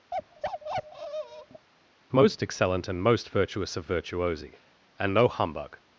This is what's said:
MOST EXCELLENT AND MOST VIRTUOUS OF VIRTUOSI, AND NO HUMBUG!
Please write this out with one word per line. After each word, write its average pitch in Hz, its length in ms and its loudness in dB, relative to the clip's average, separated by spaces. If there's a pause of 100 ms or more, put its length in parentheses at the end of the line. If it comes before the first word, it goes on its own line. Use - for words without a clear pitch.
(2250)
MOST 165 300 4
EXCELLENT 92 460 0
AND 90 120 -4
MOST 113 280 4
VIRTUOUS 95 480 -2
OF 95 100 -8
VIRTUOSI, 87 680 -2 (440)
AND 98 160 0
NO 117 140 6
HUMBUG! 78 500 -2 (200)